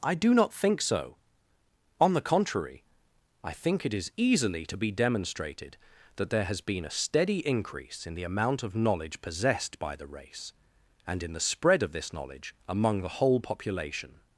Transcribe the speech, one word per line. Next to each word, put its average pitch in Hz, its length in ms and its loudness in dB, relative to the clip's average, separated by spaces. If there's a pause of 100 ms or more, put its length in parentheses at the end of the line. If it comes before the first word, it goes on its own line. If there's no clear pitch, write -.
I 170 120 2
do 214 180 6
not 233 200 6
think 196 280 2
so; 71 360 -2 (800)
on 185 140 6
the 156 80 2
contrary, 82 640 0 (600)
I 80 100 -6
think - 320 0
it 120 80 0
is 98 220 -4
easily 127 520 2
to - 100 -8
be 107 160 0
demonstrated 92 840 -2 (380)
that - 160 -2
there 107 140 2
has 92 160 -4
been 92 240 -4
a 76 60 -10
steady 185 560 0
increase 92 600 -4
in 85 80 -8
the 90 80 -6
amount 107 400 0
of 101 120 -8
knowledge 101 460 0
possessed 98 580 -2
by 73 180 -4
the 73 100 -12
race, - 460 -14 (540)
and 87 160 -4
in 82 100 -6
the 80 80 -6
spread 170 420 2
of 82 80 -2
this 78 220 -6
knowledge 67 420 -10 (140)
among 104 320 2
the 90 80 -6
whole 127 320 4
population. 85 800 -6 (160)